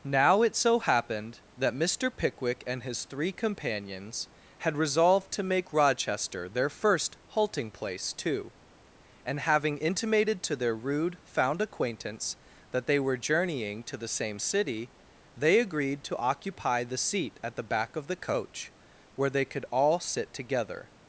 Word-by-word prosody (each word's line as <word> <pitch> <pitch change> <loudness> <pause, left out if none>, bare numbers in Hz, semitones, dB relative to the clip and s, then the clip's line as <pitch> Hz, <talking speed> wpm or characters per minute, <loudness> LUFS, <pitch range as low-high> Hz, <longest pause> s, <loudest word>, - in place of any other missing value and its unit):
Now 140 +9 +6
it 230 -2 +4
so 235 0 +5
happened 115 - 0
that 130 -1 +1
Mister 180 - +2
Pickwick 125 - -2
and 125 0 -4
his 125 -1 -4
three 150 +7 -3
companions 105 - -4 0.3
had 165 -3 0
resolved 165 +6 +4
to 200 - -1
make 185 -3 -1
Rochester 135 -10 +2
their 125 +8 0
first 195 +1 +2
halting 160 - -1
place - - -5
too; - - -3 0.7
and 145 - -3
having 150 -1 +3
intimated 215 +5 +2
to 150 - 0
their 120 -3 0
rude 145 +10 -2
found 145 +7 0
acquaintance 115 - -3 0.3
that 125 -1 -1
they 145 -1 +4
were 135 -2 +1
journeying 125 - 0
to - - -8
the 115 0 -8
same 105 -1 -2
city, 120 - -1 0.4
they 155 - +6
agreed 145 - -1
to - - -4
occupy 125 -10 -1
the 130 +1 -6
seat 200 +5 0
at 115 0 -7
the - - -4
back 110 +6 -2
of 145 - -6
the 185 - -2
coach, - - -4 0.4
where 140 0 +1
they 135 0 +2
could - - -7
all 145 +7 +4
sit 455 - -3
together. - - -4
145 Hz, 155 wpm, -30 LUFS, 120-185 Hz, 0.7 s, Now